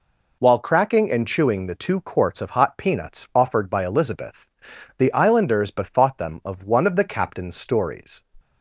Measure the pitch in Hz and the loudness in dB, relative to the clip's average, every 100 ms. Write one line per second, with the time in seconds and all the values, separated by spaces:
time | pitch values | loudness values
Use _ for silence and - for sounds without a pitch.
0 | _ _ _ _ 123 120 - 165 214 220 | _ _ _ _ 4 4 2 0 2 0
1 | 214 120 113 - 139 98 92 87 - 185 | 2 -2 -2 0 0 0 -4 -8 -4 -4
2 | - - 95 - 98 123 135 - 190 123 | -2 0 0 -2 -6 0 0 0 -4 -4
3 | 78 - - 123 127 113 98 101 92 120 | -6 -12 -2 0 2 0 -2 -4 0 -2
4 | 131 90 57 _ _ _ - - - _ | -2 -6 -12 _ _ _ -20 -20 -20 _
5 | 131 127 190 233 175 107 101 - 95 - | 0 4 4 4 2 0 0 -6 -2 2
6 | 131 - 82 80 98 95 98 120 185 180 | 2 0 -8 -8 -10 -10 0 2 2 0
7 | 196 - 92 - 90 - - 117 85 - | -2 -2 -4 -6 -10 -12 -4 -2 -2 -8
8 | - - _ - _ _ | -18 -20 _ -20 _ _